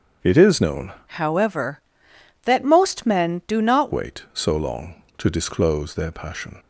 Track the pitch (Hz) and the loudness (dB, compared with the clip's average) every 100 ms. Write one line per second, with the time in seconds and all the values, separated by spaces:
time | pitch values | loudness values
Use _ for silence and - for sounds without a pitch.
0 | _ _ 92 107 202 170 85 69 65 - | _ _ 2 6 6 6 0 -2 -10 -16
1 | _ - 156 165 220 175 127 147 _ _ | _ -6 -4 -2 -2 -2 -8 -10 _ _
2 | _ - _ _ - 254 269 330 381 - | _ -20 _ _ -2 0 4 4 4 -2
3 | 233 190 170 175 - 220 220 262 285 60 | 0 2 0 -2 -4 0 2 2 0 -4
4 | - - - - - 78 71 60 80 - | -6 -14 -14 -6 -2 -2 -2 -6 -12 -18
5 | _ - - 85 - - 82 76 73 - | _ -4 -2 -2 -6 0 0 0 -4 -6
6 | 80 - 76 78 - - | -8 -8 -12 -12 -14 -16